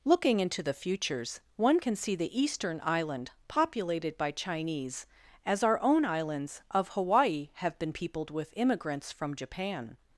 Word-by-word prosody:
Looking 295 Hz, -, +6 dB
into 185 Hz, 0 st, 0 dB
the 140 Hz, -3 st, 0 dB
futures, 175 Hz, -8 st, -3 dB, 0.2 s
one 255 Hz, +10 st, +6 dB
can 250 Hz, -10 st, 0 dB
see 205 Hz, 0 st, -1 dB
the 180 Hz, +8 st, -2 dB
Eastern 200 Hz, -, 0 dB
island 155 Hz, -6 st, -1 dB, 0.2 s
populated 175 Hz, -, 0 dB
by 150 Hz, -2 st, -1 dB
Chinese, 160 Hz, -5 st, -4 dB, 0.4 s
as 200 Hz, +2 st, +1 dB
our 225 Hz, -1 st, +6 dB
own 295 Hz, +5 st, +6 dB
islands 150 Hz, -3 st, -3 dB
of 195 Hz, 0 st, +2 dB
Hawaii 185 Hz, -, +3 dB
have 170 Hz, -2 st, -3 dB
been 160 Hz, -1 st, -3 dB
peopled 160 Hz, -2 st, -6 dB
with 155 Hz, +1 st, -5 dB
immigrants 180 Hz, -, 0 dB
from 145 Hz, -2 st, -5 dB
Japan. 140 Hz, -, -6 dB
170 Hz, 155 wpm, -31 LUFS, 155-215 Hz, 0.4 s, Looking